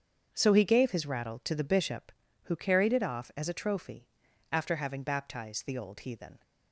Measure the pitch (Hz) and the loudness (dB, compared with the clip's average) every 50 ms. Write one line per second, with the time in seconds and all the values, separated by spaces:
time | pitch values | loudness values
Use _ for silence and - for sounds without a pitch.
0 | _ _ _ _ _ _ _ - - 214 202 208 202 - 220 240 262 247 - 170 | _ _ _ _ _ _ _ 2 4 6 8 6 6 6 6 4 4 4 0 -4
1 | 147 143 135 120 117 113 113 120 _ - 156 147 147 143 190 196 - - 120 110 | -4 -4 -6 -6 -4 -6 -8 -8 _ -4 -2 -2 0 2 2 2 2 0 -6 -6
2 | _ - - _ _ _ _ _ _ - 170 - - 196 185 185 196 220 240 254 | _ -16 -20 _ _ _ _ _ _ -6 -6 -4 0 2 4 4 4 4 2 0
3 | 220 147 123 120 120 - - - 151 170 170 - - 214 202 185 - - 113 113 | 0 -2 -4 -6 -8 -8 -8 -6 -6 -4 -6 -4 -4 -4 -4 -4 -6 -10 -16 -16
4 | - _ _ _ _ _ _ _ _ _ - 160 151 - 170 143 147 135 139 135 | -18 _ _ _ _ _ _ _ _ _ -4 -4 -2 -2 -4 -2 -2 -6 -6 -6
5 | 131 139 143 139 - - - 123 113 110 107 - - - 131 127 107 92 104 - | -4 -4 -4 -4 -4 -8 -10 -10 -10 -8 -10 -8 -8 -6 -6 -6 -6 -8 -12 -10
6 | - 131 117 - - - - - _ _ _ _ _ _ | -10 -10 -10 -10 -12 -18 -18 -20 _ _ _ _ _ _